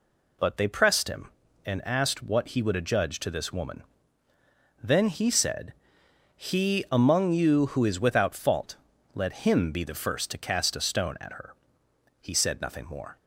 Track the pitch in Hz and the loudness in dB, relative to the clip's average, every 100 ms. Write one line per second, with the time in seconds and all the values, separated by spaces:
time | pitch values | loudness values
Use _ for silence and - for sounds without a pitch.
0 | _ _ _ _ 90 - 104 - 214 - | _ _ _ _ -2 0 -2 4 4 4
1 | - 50 - _ _ _ - 95 101 127 | -2 -8 -12 _ _ _ -6 -6 -2 -2
2 | 135 - 107 113 - 123 107 92 85 110 | 0 -4 0 0 0 0 0 0 0 0
3 | 82 76 98 82 - 90 76 50 - _ | 0 -4 -6 -6 -6 -6 -6 -10 -18 _
4 | _ _ _ _ _ _ _ _ 101 160 | _ _ _ _ _ _ _ _ 2 2
5 | 214 156 226 - - - - - _ _ | 2 0 2 2 0 -4 -10 -18 _ _
6 | _ _ _ _ - 185 190 196 - 127 | _ _ _ _ -4 0 2 0 2 4
7 | 127 170 190 170 165 147 139 135 110 90 | 6 6 4 4 4 4 2 2 2 2
8 | 120 117 98 - - 85 - - _ _ | 2 2 0 0 0 0 -2 -16 _ _
9 | _ 107 92 - 214 208 85 82 78 78 | _ -4 -4 0 2 2 2 -2 -6 -4
10 | - - - - - 90 - - - - | -4 -4 -6 -8 -2 0 0 -2 -2 0
11 | 85 - - - - - _ _ _ _ | -2 -4 -12 -14 -16 -20 _ _ _ _
12 | _ _ - 87 92 - 64 - - 71 | _ _ -4 0 0 -2 -8 -10 -10 -12
13 | 50 - | -12 -16